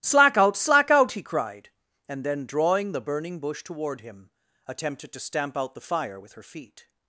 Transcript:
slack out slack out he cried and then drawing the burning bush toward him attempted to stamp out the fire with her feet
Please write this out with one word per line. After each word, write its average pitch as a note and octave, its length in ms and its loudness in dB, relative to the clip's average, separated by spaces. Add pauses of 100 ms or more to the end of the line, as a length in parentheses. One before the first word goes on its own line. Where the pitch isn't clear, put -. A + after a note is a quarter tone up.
slack C#4 340 6
out G3+ 200 4
slack D4 320 4
out C#4+ 240 6
he G3+ 80 -8
cried G#2+ 480 -6 (380)
and C#3 160 -8
then C#3+ 220 -2
drawing F3 460 0
the C#3+ 100 -4
burning D#3 380 -6
bush D3 240 -6
toward D3 380 -8
him G2+ 300 -18 (360)
attempted C#3+ 460 -8
to C#3+ 60 -14
stamp C#3+ 360 -6
out C3+ 200 -4
the A#2+ 60 -14
fire B2 380 -6
with G2 160 -18
her G#2+ 100 -20
feet - 420 -18 (240)